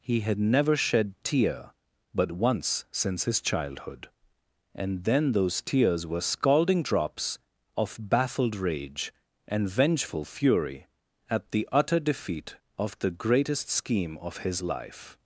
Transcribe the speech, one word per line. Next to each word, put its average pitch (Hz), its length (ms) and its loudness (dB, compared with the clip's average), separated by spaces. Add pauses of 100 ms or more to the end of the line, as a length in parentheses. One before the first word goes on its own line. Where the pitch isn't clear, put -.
He 117 200 0
had 104 180 0
never 135 360 2
shed 110 380 2 (100)
tear 87 480 0 (420)
but 90 180 2
once 101 600 0
since 92 340 -2
his 117 140 0
childhood, 69 680 -4 (680)
and 95 300 -4
then 139 260 4
those 95 300 2
tears 90 440 2
were 82 160 -4
scalding 165 640 2
drops - 560 -2 (380)
of 107 220 -2
baffled 120 560 0
rage 73 580 -4 (340)
and 104 220 0
vengeful 127 560 0
fury 80 600 0 (420)
at 110 220 -4
the 107 200 0
utter 147 280 2
defeat 135 580 -4 (200)
of 104 220 -4
the 95 120 0
greatest 131 580 0
scheme 87 480 -2
of 85 220 -8
his 92 220 -4
life. 65 640 -8